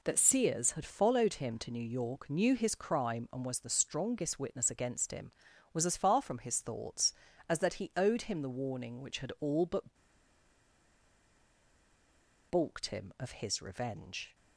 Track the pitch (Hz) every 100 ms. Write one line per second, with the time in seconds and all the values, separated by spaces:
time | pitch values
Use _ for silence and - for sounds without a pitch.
0 | - - - 269 202 110 - 160 - -
1 | 208 254 220 - 131 113 - 117 117 123
2 | 120 131 - 151 233 247 220 - - 160
3 | 120 117 120 127 127 123 117 - - 151
4 | 208 240 165 - 135 127 - 113 123 120
5 | - - - _ - - _ 165 170 -
6 | 180 247 - 127 123 - - 113 - -
7 | - - - - - 165 180 - 196 -
8 | 202 233 - 175 135 127 135 131 117 120
9 | 135 - 131 - 151 147 175 196 - _
10 | _ _ _ _ _ _ _ _ _ _
11 | _ _ _ _ _ _ _ _ _ _
12 | _ _ _ _ _ 180 151 - - 101
13 | 98 - 127 - 104 - 95 95 120 104
14 | 92 - - _ _